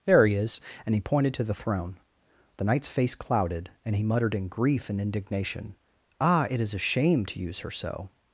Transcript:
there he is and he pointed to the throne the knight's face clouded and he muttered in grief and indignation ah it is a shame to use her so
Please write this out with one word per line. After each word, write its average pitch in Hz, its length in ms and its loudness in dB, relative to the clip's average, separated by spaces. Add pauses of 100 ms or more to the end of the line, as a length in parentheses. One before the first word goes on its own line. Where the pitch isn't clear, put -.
there 170 200 8
he 104 80 4
is 104 260 0 (260)
and 113 100 2
he 104 60 2
pointed 139 340 2
to 127 80 -2
the 110 100 -2
throne 90 460 -4 (580)
the 95 60 -4
knight's 123 240 2
face 127 280 0
clouded 87 540 -2 (160)
and 107 100 -2
he 101 80 0
muttered 110 320 0
in 95 120 -4
grief 123 420 0
and 101 100 -2
indignation 101 760 -4 (440)
ah 160 300 2
it 127 100 -2
is 110 140 -2
a 98 60 -4
shame 139 480 2
to - 120 -10
use 87 200 -6
her 82 120 -10
so - 380 -8 (260)